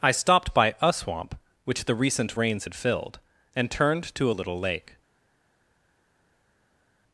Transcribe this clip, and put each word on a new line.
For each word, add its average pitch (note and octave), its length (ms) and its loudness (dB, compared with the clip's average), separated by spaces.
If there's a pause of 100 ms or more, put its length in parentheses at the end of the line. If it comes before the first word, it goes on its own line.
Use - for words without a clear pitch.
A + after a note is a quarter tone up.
I C#3 60 6
stopped - 460 2
by A2 260 6
a E3 120 4
swamp - 440 -8 (280)
which - 200 -4
the B2+ 80 0
recent A#2 460 0
rains A2+ 300 -2
had F2 100 -10
filled - 440 -4 (380)
and B2 140 0
turned D#3 460 0
to B2+ 140 2
a A2+ 60 2
little F2+ 240 -4
lake. F2+ 380 -4 (2250)